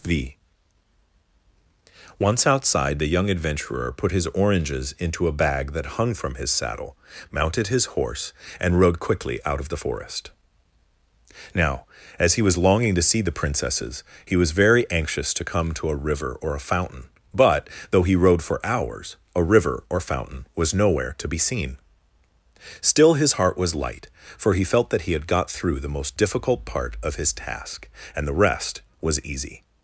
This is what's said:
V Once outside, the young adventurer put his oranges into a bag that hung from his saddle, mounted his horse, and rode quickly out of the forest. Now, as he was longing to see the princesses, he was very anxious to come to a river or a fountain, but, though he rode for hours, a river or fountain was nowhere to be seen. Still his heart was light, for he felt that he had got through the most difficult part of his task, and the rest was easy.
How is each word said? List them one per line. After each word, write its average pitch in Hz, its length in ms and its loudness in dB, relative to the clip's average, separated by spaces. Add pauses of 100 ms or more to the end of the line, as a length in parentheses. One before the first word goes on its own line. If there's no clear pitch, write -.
V 67 320 -2 (1800)
Once 104 300 2
outside, 76 500 2
the 76 100 -2
young 87 220 2
adventurer 73 680 -4
put 95 160 -2
his 90 160 0
oranges 76 720 0
into 87 300 -2
a 80 40 2
bag 71 420 -2
that - 240 -6
hung 117 180 0
from 67 200 -8
his 67 140 -6
saddle, - 480 -6 (340)
mounted 82 360 0
his 123 180 0
horse, - 480 -6 (260)
and 90 200 2
rode 87 200 6
quickly - 460 -4
out 71 160 -2
of 71 80 -8
the - 80 -4
forest. - 560 -8 (1300)
Now, 73 300 0 (340)
as 87 160 4
he 117 80 2
was 90 160 4
longing 101 360 4
to 87 60 4
see 113 200 2
the 90 100 -2
princesses, - 720 -6 (220)
he 92 100 -2
was 87 160 4
very 107 400 4
anxious 73 440 -4
to - 100 -6
come 82 300 -2
to 80 160 -4
a 76 60 -2
river 73 460 -4
or 76 140 -4
a 71 40 -8
fountain, 65 460 -4 (280)
but, 90 360 4 (220)
though 95 120 6
he 92 140 4
rode 87 260 6
for - 220 -4
hours, 76 500 -6 (180)
a 90 100 0
river 82 460 4
or - 120 -2
fountain 65 440 -6 (100)
was 82 180 0
nowhere 85 460 2
to - 80 -8
be 73 100 -4
seen. 78 400 -4 (1040)
Still 156 320 6
his 147 200 2
heart - 240 2
was 87 180 0
light, 64 320 -6 (300)
for 101 180 2
he 90 80 2
felt 120 260 2
that 110 140 0
he 87 100 -2
had 78 140 -4
got 90 240 0
through 76 280 -2
the 71 100 -8
most 71 280 -6
difficult 113 480 0
part - 380 -6
of 82 120 -4
his - 160 -2
task, - 560 -12 (280)
and 76 120 -4
the 71 60 -4
rest 85 480 0 (200)
was 78 220 -2
easy. - 420 -10 (180)